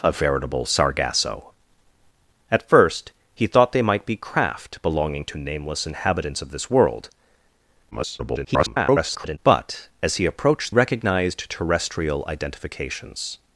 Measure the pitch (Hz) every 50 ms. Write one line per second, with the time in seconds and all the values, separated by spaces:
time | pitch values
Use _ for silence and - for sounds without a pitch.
0 | - 85 78 - 80 71 69 67 67 65 65 64 62 - - - 78 69 65 67
1 | 67 62 - - - 58 53 52 - - _ _ _ _ _ _ _ _ _ _
2 | _ _ _ _ _ _ _ _ _ _ 113 110 - - - 135 95 80 - -
3 | - - _ _ _ _ _ - 117 104 - 127 123 - - 131 117 107 101 104
4 | - - 113 - - - - 160 123 73 - - - - - - - 87 80 76
5 | 76 78 71 71 73 - - 76 71 - 76 73 71 76 76 - - 82 73 -
6 | - 92 90 87 76 73 73 - - 67 73 73 - - 120 131 107 67 57 55
7 | - - _ _ _ _ _ _ _ _ _ _ _ _ _ _ _ _ 53 60
8 | 67 - - - 65 60 64 69 69 - - - - - - - 98 - 139 -
9 | - - - - - - 76 - _ 143 110 62 - - - - - _ _ _
10 | - 82 - - 92 80 - - - 143 151 - - - 107 120 123 - 131 113
11 | 113 104 92 92 90 90 - - - - - - 90 82 85 85 - - - -
12 | 80 76 73 71 - - 78 73 76 71 - - - - - - 73 64 - -
13 | - - - - - - - _ _ _ _